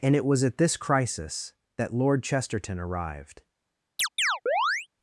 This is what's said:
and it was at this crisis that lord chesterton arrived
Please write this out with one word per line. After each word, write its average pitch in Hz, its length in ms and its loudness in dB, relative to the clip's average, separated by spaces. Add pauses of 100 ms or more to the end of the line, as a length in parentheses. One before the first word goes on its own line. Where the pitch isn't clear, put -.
and 135 140 6
it 135 100 2
was 135 180 4
at 127 140 0
this 165 200 2
crisis - 760 -2 (240)
that 110 160 -2
lord 131 300 2
chesterton 107 560 -4
arrived 85 640 -6 (1600)